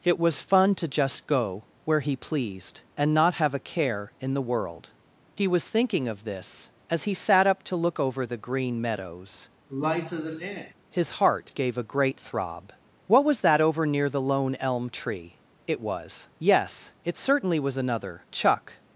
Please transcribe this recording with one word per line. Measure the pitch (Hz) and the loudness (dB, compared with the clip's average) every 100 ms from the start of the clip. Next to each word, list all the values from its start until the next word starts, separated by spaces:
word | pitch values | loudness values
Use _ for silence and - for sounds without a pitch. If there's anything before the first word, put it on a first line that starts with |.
It | 175 170 | 0 2
was | 170 156 | 0 0
fun | - 190 190 | 2 4 4
to | 196 156 | 2 -2
just | - 135 - - | 0 0 -2 0
go | 139 107 95 - _ | 0 0 -4 -12 _
where | - 156 | -2 0
he | 143 | 0
pleased | 131 - 151 113 95 - - _ - | -4 -4 -4 -4 -6 -14 -20 _ -2
and | 147 | 2
not | 151 165 | 4 2
have | - 151 | 2 0
a | 131 | -2
care | - - 139 104 104 _ | -6 -2 -2 -2 -8 _
in | 131 | -4
the | 135 | -2
world. | 120 120 92 82 - _ _ _ _ | 0 -2 -2 -8 -18 _ _ _ _
He | - 196 | -2 0
was | 175 - | 0 0
thinking | 220 247 170 123 | 0 0 0 -2
of | 101 | -4
this, | 110 95 - - - _ _ | -6 -8 -10 -20 -20 _ _
as | 165 | -2
he | 208 | -2
sat | 190 - 190 | -4 4 6
up | 196 190 | 6 2
to | - | -2
look | 175 170 - | 0 0 2
over | 135 127 | -2 0
the | 120 117 | -4 -4
Green | 123 131 127 120 | -4 -2 -2 -2
Meadows. | 117 107 92 87 95 - - _ _ 135 151 170 151 170 156 160 185 190 - _ _ | -2 -2 -6 -12 -14 -18 -20 _ _ -4 0 -2 -4 -8 -8 -8 -10 -10 -14 _ _
His | 185 170 - | -2 -2 4
heart | 190 98 - | 4 4 -4
gave | - 127 120 | -4 -2 -2
a | |
great | 107 139 135 - | -4 0 0 0
throb. | - 113 90 85 95 - _ _ - | -6 -4 -4 -8 -16 -20 _ _ 4
What | 240 | 4
was | 285 285 | 6 4
that | 175 151 | 4 6
over | 156 151 156 | 4 2 0
near | 143 143 | 0 0
the | 135 | 0
lone | 131 139 135 131 | 0 0 0 -2
elm | 135 123 123 | -2 -2 -4
tree? | - 123 98 85 _ _ _ - | -6 -6 -6 -10 _ _ _ -6
It | 139 | -4
was | 110 90 82 - - _ | -2 -4 -8 -16 -20 _
yes, | 170 170 95 - - _ | 4 4 2 -12 -20 _
it | 170 - | -8 -4
certainly | - 277 190 165 | 0 0 2 0
was | 139 131 | -2 -2
another | 127 113 95 85 _ | -2 -2 -4 -12 _
Chuck! | - 196 110 - - _ | 0 2 2 -4 -20 _